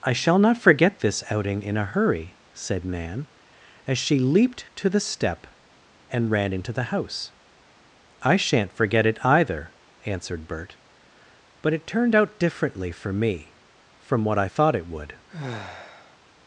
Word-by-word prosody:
"I 130 - +1
shall 165 +9 +3
not 225 +3 +6
forget 180 - +6
this 105 -2 -1
outing 105 -1 -2
in 105 +1 -5
a 105 - 0
hurry," 95 - -1
said 90 -2 -5
Nan, 90 - -7 0.6
as 130 -2 -1
she 140 0 +2
leaped 205 - +2
to 195 - 0
the 205 +1 +1
step 215 +1 -3 0.6
and 115 -3 -1
ran 100 -2 +1
into 95 +4 -6
the 125 0 -4
house. - - -5 0.9
"I - - +5
shan't 100 -3 +1
forget 110 0 +2
it 110 0 0
either," - - +3 0.3
answered 90 -5 -7
Bert. - - -11 0.9
"But 155 - +1
it 160 0 -3
turned 230 0 +1
out 210 0 +4
differently 140 - -2
for 90 +4 -8
me 95 -6 -3 0.4
from 110 - -1
what 105 -1 0
I 100 - +2
thought 150 +11 +2
it 85 - -6
would." 75 -3 -12
110 Hz, 155 wpm, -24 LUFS, -, 0.9 s, not